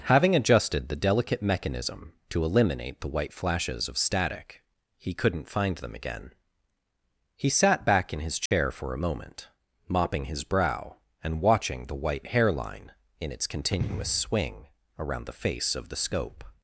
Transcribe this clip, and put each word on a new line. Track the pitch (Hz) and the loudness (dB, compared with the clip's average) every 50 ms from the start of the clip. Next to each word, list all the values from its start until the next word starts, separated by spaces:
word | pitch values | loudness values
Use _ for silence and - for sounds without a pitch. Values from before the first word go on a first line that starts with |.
| - | 4
Having | - 127 143 165 185 185 | 6 6 6 6 6 4
adjusted | 151 113 - 120 107 - - - 73 65 - | 4 6 6 6 6 6 2 -2 -4 -2 -4
the | - | -4
delicate | 71 - 98 101 120 - - - - 104 | 0 2 2 2 2 2 0 -2 0 2
mechanism | 101 95 - - - 65 62 - - - 101 - - _ _ _ _ | 0 0 0 0 -4 -4 -4 -6 -6 -8 -10 -14 -18 _ _ _ _
to | - 87 80 | 0 0 2
eliminate | 80 90 117 117 92 69 62 60 67 - _ | 4 4 4 4 4 2 -2 -6 -8 -8 _
the | - | -8
white | 73 69 76 76 - | -2 -2 -2 -2 -2
flashes | - - - 87 85 85 - - 62 58 - | -6 -4 -2 0 0 0 -2 -4 -4 -6 -6
of | - 65 - | -6 -2 -2
static, | - - - 95 90 80 104 - - - - - _ _ _ _ _ _ _ | -2 0 0 0 0 0 -4 -8 -12 -18 -20 -20 _ _ _ _ _ _ _
he | _ - 92 90 | _ -6 -6 -4
couldn't | - - 113 85 80 69 | 0 0 0 0 0 -8
find | - - 104 101 98 87 | -4 -2 0 0 0 0
them | - 67 62 53 | 0 -2 -2 -2
again. | - - 62 57 53 - 62 _ _ _ _ _ _ _ _ _ _ _ _ _ _ _ _ _ _ _ _ _ | -6 -8 -8 -8 -8 -12 -16 _ _ _ _ _ _ _ _ _ _ _ _ _ _ _ _ _ _ _ _ _
He | _ - 139 | _ -2 0
sat | - - - 196 180 - - | 4 6 6 6 4 4 4
back | - 101 92 87 - | 4 4 4 2 0
in | - 78 | -6 -4
his | 78 82 - - | -4 -4 -4 -4
chair | - - 101 85 71 67 | 0 0 2 2 2 0
for | - - 73 65 64 | -2 -6 -6 -6 -4
a | 69 | -2
moment, | 85 87 73 - - - - - - - _ _ _ _ _ _ _ - | -2 -2 -2 -4 -8 -12 -16 -18 -20 -20 _ _ _ _ _ _ _ 0
mopping | 87 90 87 - - 78 67 | 2 2 2 2 0 -4 -4
his | 67 80 71 | -4 -6 -8
brow | 71 _ - 95 87 73 60 - - - - _ _ _ _ _ | -4 _ 2 2 2 2 0 -4 -8 -14 -18 _ _ _ _ _
and | - 80 80 80 | -4 -4 -2 2
watching | 82 104 113 107 - - 67 64 62 | 4 4 4 4 2 -4 -6 -8 -8
the | 69 - | -8 -8
white | 69 73 78 73 67 - - | -4 -2 -2 -2 -2 -6 0
hairline | - 123 117 107 82 69 57 52 50 52 - - - _ _ _ _ _ | 2 4 4 4 2 0 -4 -6 -10 -12 -18 -20 -20 _ _ _ _ _
in | 82 73 | -8 -8
its | 64 - - | -6 -6 -6
continuous | - - 78 71 - 104 90 - - 62 - - - | -6 -6 -6 -2 -2 0 0 0 -2 -2 -4 -4 -4
swing | - - - - - 110 82 60 52 - - _ _ _ _ _ _ - | -2 -4 -2 0 0 0 0 -2 -6 -12 -18 _ _ _ _ _ _ -8
around | 82 71 67 60 57 | -6 -4 -4 -6 -6
the | - - | -10 -14
face | - - 98 69 58 - - - | -4 -4 -4 -2 -2 -4 -4 -4
of | 65 55 - | -4 -6 -8
the | - | -8
scope. | - - - - 90 64 - - - - - - _ | -6 -4 -2 -2 -2 -4 -4 -10 -16 -18 -20 -18 _